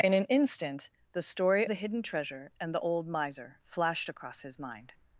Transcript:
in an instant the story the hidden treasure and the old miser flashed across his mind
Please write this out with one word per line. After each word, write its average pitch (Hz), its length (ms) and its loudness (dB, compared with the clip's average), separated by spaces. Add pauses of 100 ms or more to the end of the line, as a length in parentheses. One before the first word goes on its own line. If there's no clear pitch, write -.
in 190 100 6
an 196 120 6
instant 247 640 2 (220)
the 175 100 -2
story 190 460 4
the 220 80 -2
hidden 208 280 -4
treasure 143 580 -6
and 165 140 -4
the 165 60 0
old 170 280 0
miser 143 560 -6
flashed 165 460 0
across 135 320 -10
his 131 180 -12
mind 123 340 -12 (280)